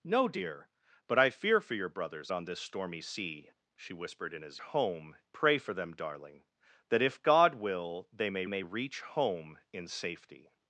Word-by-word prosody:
"No, 245 +8 +4
dear; - - -6 0.4
but 120 - +4
I 135 +1 +9
fear 215 - +4
for 120 - -5
your 95 -4 -3
brothers - - -7
on 90 -1 -3
this 90 - -7
stormy 85 -4 -7
sea," 80 -8 -7 0.3
she - - -13
whispered - - -8
in - - -10
his - - -13
home. 80 -2 -2
"Pray 150 -1 +6
for 140 - -5
them, 85 -1 -7
darling, 75 -2 -10 0.5
that 115 - +5
if 130 0 +2
God 165 +3 +9
will, 90 -5 -5
they 105 - -1
may 95 -1 -2
may 100 0 -3
reach 115 +9 -5
home 80 -2 -2
in 85 - -10
safety." - - -8
95 Hz, 180 wpm, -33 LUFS, 85-135 Hz, 0.5 s, I